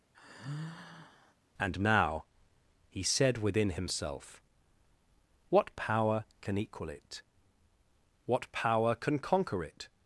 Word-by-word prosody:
And - - -2
now 100 -7 +4 0.6
he 95 - -8
said 125 +5 +4
within 105 -1 +2
himself: 90 -1 -5 1.1
"What - - +4
power 110 0 +1 0.2
can 100 -3 -4
equal 105 +2 -6
it? - - -13 1.0
What - - -1
power 115 0 +3
can 145 +5 -1
conquer 175 - 0
it? 75 - -13
110 Hz, 95 wpm, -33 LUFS, 100-115 Hz, 1.1 s, now